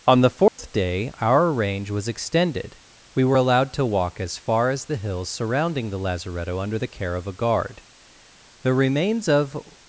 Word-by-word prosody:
On 130 0 +8
the 125 -1 +6
fourth 205 - +2
day 95 +4 -1
our 140 +9 +4
range 100 -5 -2
was 105 +1 -4
extended, 165 +8 -1 0.4
we 130 -1 +3
were 135 0 +4
allowed 130 0 +4
to 140 - 0
walk 95 -6 -1
as 85 -3 -5
far 115 +2 +1
as 130 0 -2
the 150 - -4
hills 95 -4 -6
surrounding 130 +1 -2
the 100 - -6
lazaretto 90 -1 -5
under 105 +3 -3
the 125 +3 -2
care 90 -6 -6
of 90 +2 -6
a - - -6
guard. 115 +3 -1 0.8
The 130 - +2
remains 155 - +1
of 145 -1 +3
115 Hz, 180 wpm, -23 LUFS, 100-135 Hz, 0.8 s, On